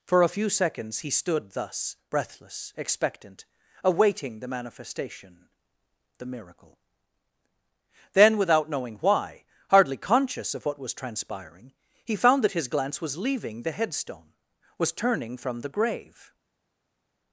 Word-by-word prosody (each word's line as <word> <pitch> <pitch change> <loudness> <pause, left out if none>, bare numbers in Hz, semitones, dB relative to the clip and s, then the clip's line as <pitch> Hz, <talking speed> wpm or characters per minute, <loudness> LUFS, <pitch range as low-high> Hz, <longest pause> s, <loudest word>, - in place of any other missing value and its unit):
For 180 -1 +5
a 170 - +4
few 210 +4 -2
seconds 165 - 0
he 150 - -7
stood 155 - +1
thus, - - -3
breathless, - - -5
expectant, - - -3 0.4
awaiting 175 - +2
the 125 - -10
manifestation, 115 -7 -9 0.7
the 125 - -12
Miracle. 115 -9 -13 1.4
Then, 215 +2 +9
without 160 -6 +3
knowing 125 -7 -5
why, - - 0 0.2
hardly 190 -9 +7
conscious 255 +5 +1
of - - -7
what 145 -1 -3
was 130 -3 -4
transpiring, 105 - -8 0.3
he 220 - -2
found 245 +3 +5
that 205 - +3
his 165 -7 -1
glance 135 +3 -2
was 155 -2 -4
leaving 200 - -4
the 165 - -3
headstone, 225 +6 -4 0.5
was - - +3
turning 125 - -2
from 125 -2 -6
the 145 - -7
grave. 220 +10 -4
145 Hz, 130 wpm, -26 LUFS, 120-200 Hz, 1.4 s, Then